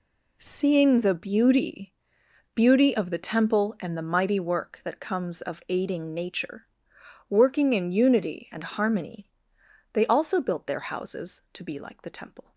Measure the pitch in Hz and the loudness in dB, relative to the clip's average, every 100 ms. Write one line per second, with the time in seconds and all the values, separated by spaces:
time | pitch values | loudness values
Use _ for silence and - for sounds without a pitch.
0 | _ _ _ _ - - 285 285 277 240 | _ _ _ _ -6 0 4 4 6 4
1 | 208 170 190 202 247 262 - - 196 _ | 2 0 0 4 4 4 0 -10 -18 _
2 | _ _ _ _ _ - 240 262 277 240 | _ _ _ _ _ 2 6 6 4 2
3 | 180 170 - 226 220 220 208 - 175 165 | -4 -4 -2 0 2 2 0 -4 -8 -6
4 | 160 175 190 202 170 175 - - 175 - | -2 0 0 -2 0 -4 -4 -12 -12 -12
5 | - 185 175 170 - 165 - 185 190 175 | -8 -6 -6 -8 -10 -12 -4 -4 -2 -6
6 | 160 160 180 - - 220 _ _ _ _ | -6 -8 -8 -8 -10 -12 _ _ _ _
7 | - - _ 208 262 262 277 220 180 185 | -20 -20 _ 4 4 4 2 2 0 2
8 | 262 240 160 - - - 170 - 214 214 | 4 4 0 -10 -14 -14 -10 -2 0 0
9 | - - - _ _ _ _ _ _ - | -4 -14 -20 _ _ _ _ _ _ -2
10 | 220 254 320 370 247 160 - 135 - 143 | 2 2 2 -2 0 -4 -4 -8 -8 -10
11 | - - 175 - _ - 175 139 - - | -10 -10 -10 -12 _ -14 -10 -10 -12 -16
12 | - - - - _ | -16 -14 -16 -18 _